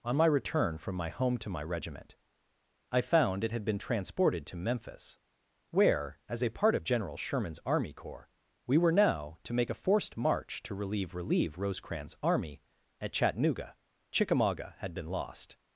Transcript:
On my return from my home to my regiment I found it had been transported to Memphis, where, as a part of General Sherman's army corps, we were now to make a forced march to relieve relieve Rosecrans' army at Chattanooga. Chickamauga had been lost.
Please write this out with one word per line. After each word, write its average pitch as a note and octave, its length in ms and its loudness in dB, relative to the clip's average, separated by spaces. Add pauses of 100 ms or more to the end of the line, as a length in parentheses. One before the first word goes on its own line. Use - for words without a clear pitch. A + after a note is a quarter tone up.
On A#2+ 120 0
my D#3+ 100 4
return B2+ 540 2
from F#2+ 160 -6
my E2+ 140 -2
home B2+ 280 0
to A2 120 -6
my E2 120 -2
regiment D#2+ 540 -6 (760)
I B2 100 2
found G#2+ 420 2
it A2 80 0
had A2+ 120 -4
been G2+ 160 0
transported G#2 680 0
to - 100 -8
Memphis, - 600 -6 (520)
where, F2+ 580 2
as A2+ 160 -2
a A#2 60 2
part G3+ 260 2
of G2 100 0
General F#2 340 0
Sherman's F#2+ 480 -2
army B2 280 0
corps, C#2 360 -12 (360)
we C3+ 140 4
were E3+ 140 6
now E2 500 2
to - 100 -6
make A#2+ 180 2
a A2+ 60 -2
forced - 400 0
march A#2+ 480 -2
to G#2 120 -6
relieve G2 400 -2
relieve F#2 420 0
Rosecrans' E2+ 680 -4
army A2 380 -2 (400)
at G#2+ 100 -6
Chattanooga. A#2+ 640 0 (360)
Chickamauga A#2+ 680 2
had F2+ 140 -6
been D#2+ 160 -6
lost. - 480 -6 (180)